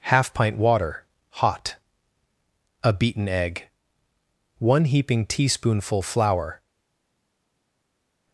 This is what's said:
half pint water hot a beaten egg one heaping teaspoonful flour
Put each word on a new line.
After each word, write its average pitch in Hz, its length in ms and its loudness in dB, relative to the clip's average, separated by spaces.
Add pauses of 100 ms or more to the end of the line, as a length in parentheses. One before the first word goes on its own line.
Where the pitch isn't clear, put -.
half - 320 2
pint 110 240 0
water 107 460 0 (260)
hot - 460 -2 (1080)
a 120 80 4
beaten 104 380 -2
egg 90 380 -4 (920)
one 135 280 2
heaping 127 420 0
teaspoonful 110 760 -2
flour 92 600 -2 (1700)